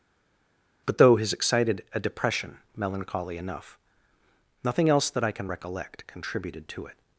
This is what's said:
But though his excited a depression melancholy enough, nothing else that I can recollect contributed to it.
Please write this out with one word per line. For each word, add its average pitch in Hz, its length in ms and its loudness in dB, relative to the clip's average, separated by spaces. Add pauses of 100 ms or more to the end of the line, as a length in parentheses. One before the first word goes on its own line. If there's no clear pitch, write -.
(840)
But - 140 -4
though 127 180 10
his 107 160 -2
excited 113 500 0 (100)
a 110 60 -4
depression - 600 -4 (180)
melancholy 95 600 -6
enough, 85 420 -10 (880)
nothing 160 240 2
else 143 220 4
that 120 120 -2
I 110 80 0
can 98 180 -8
recollect 90 640 -8
contributed 85 600 -8
to 85 160 -10
it. - 100 -18 (220)